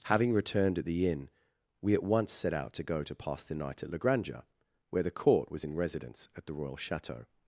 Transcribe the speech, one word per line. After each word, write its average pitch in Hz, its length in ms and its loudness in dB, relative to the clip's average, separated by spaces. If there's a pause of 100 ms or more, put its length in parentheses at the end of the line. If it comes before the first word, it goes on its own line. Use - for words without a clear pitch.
Having 113 280 4
returned 98 460 2
at 73 60 -4
the 85 220 2
inn, 71 220 -2 (520)
we 101 120 4
at 95 100 2
once 104 280 2
set 87 220 0
out 67 200 -4
to 80 100 -6
go 78 200 -2
to - 120 -8
pass - 300 -6
the 80 100 -6
night 71 280 -6
at - 80 -8
La 85 60 -6
Granja, 95 460 0 (460)
where 92 140 0
the 87 80 -2
Court 92 400 4
was 78 120 -6
in 76 140 -6
residence 76 600 -4
at - 100 -14
the 82 80 -8
Royal 69 240 -6
Chateau. 62 480 -6 (240)